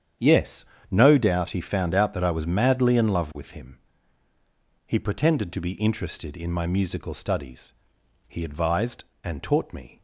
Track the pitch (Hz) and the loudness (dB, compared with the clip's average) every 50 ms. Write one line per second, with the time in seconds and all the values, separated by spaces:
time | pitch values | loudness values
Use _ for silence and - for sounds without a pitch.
0 | _ _ _ _ 113 139 160 98 - - - - - - - - - - 98 95 | _ _ _ _ 4 4 4 4 4 -2 -10 -12 -12 -16 -20 -20 -10 -2 4 6
1 | 123 143 151 135 107 98 87 90 85 - - 90 - - - 95 90 85 87 98 | 8 8 6 6 4 2 2 2 -2 -2 -4 -6 -4 -2 -2 0 0 2 2 2
2 | 104 101 - 90 90 87 82 82 78 82 90 98 117 131 131 123 127 123 123 120 | 2 2 0 -2 0 0 0 0 -2 0 0 2 2 2 2 2 2 2 4 4
3 | 113 107 98 90 82 73 73 73 69 - - 78 65 62 64 _ _ _ _ _ | 2 2 0 0 -2 -4 -8 -12 -12 -12 -14 -16 -16 -16 -20 _ _ _ _ _
4 | _ _ _ _ _ _ _ _ _ _ _ _ _ _ _ _ _ _ - 107 | _ _ _ _ _ _ _ _ _ _ _ _ _ _ _ _ _ _ -2 -2
5 | - 104 98 - 147 165 165 127 107 85 - 98 82 90 92 - 107 110 110 - | -2 -2 -2 2 2 2 2 2 -2 -4 -4 -4 -4 -4 -4 0 0 0 0 0
6 | 92 82 - - - 76 69 80 85 85 87 87 85 85 90 98 98 85 - 85 | -6 -8 -8 -8 -10 -10 -10 -6 -6 -4 -2 -2 -2 0 0 0 0 0 -4 -6
7 | - 85 73 - - - 98 82 71 65 62 - - - _ _ _ _ _ _ | -6 -6 -8 -6 -4 -2 -4 -4 -4 -10 -14 -16 -18 -20 _ _ _ _ _ _
8 | _ _ _ _ _ _ - 87 85 76 71 78 85 82 85 90 110 123 - - | _ _ _ _ _ _ -8 -6 -6 -6 -2 -2 0 2 2 0 0 -2 -4 -8
9 | - _ _ _ - 87 78 73 - - 147 160 - - - 73 62 - - _ | -12 _ _ _ -8 -8 -6 -6 -2 0 0 0 0 -4 -12 -14 -14 -16 -20 _